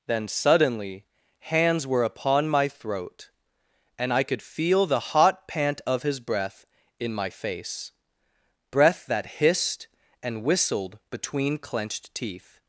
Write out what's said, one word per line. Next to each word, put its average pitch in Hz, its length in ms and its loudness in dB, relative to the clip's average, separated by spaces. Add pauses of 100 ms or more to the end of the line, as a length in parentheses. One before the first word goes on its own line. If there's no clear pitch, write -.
Then, 110 200 -2
suddenly, 117 760 2 (340)
hands 165 460 0
were 127 180 2
upon 139 460 0
my 143 180 2
throat, 101 640 -8 (680)
and 127 140 -2
I 127 120 2
could 123 180 -2
feel 180 440 2
the 135 260 -2
hot 180 360 4
pant 147 380 -2
of 127 180 -2
his 143 160 -2
breath 104 460 -4 (340)
in 117 140 -4
my 98 160 -2
face, - 640 -8 (800)
breath 147 360 4
that 110 300 -4
hissed - 500 0 (360)
and 113 200 -6
whistled 110 560 -2 (100)
between 139 480 -4
clenched - 580 -8
teeth. 95 420 -10 (140)